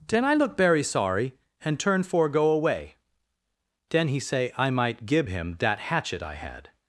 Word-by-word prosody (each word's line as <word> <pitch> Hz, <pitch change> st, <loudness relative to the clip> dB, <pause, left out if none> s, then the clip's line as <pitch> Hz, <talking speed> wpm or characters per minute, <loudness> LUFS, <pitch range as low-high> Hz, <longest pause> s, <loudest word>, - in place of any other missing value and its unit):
"Den 225 Hz, +4 st, +2 dB
I 285 Hz, -, +4 dB
look 290 Hz, -4 st, +2 dB
very 170 Hz, -5 st, +5 dB
sorry, 120 Hz, +4 st, -1 dB, 0.3 s
and 155 Hz, -3 st, -2 dB
turn 190 Hz, +3 st, +2 dB
for 175 Hz, -3 st, +2 dB
go 155 Hz, +1 st, +3 dB
away. 155 Hz, -, -1 dB, 0.9 s
"Den 165 Hz, 0 st, +2 dB
he 140 Hz, 0 st, -1 dB
say 125 Hz, -2 st, -2 dB
I 130 Hz, +2 st, +2 dB
might 120 Hz, -3 st, -1 dB
gib 155 Hz, +8 st, +1 dB
him 85 Hz, -2 st, -7 dB
dat -, -, 0 dB
hatchet -, -, -3 dB
I -, -, -9 dB
had. -, -, -13 dB
150 Hz, 185 wpm, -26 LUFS, 125-170 Hz, 0.9 s, very